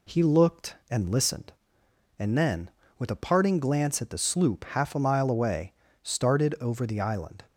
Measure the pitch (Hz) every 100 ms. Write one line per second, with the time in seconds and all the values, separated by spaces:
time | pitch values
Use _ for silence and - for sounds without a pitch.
0 | - 170 165 156 170 - - - _ 120
1 | 90 120 - - - _ _ _ _ _
2 | _ - 104 123 160 85 90 _ _ _
3 | 123 104 - 180 196 180 135 147 147 -
4 | 117 - - 175 160 92 - - - 143
5 | 139 139 135 117 117 80 95 _ _ _
6 | - - 123 143 151 147 123 117 120 104
7 | 101 104 80 - -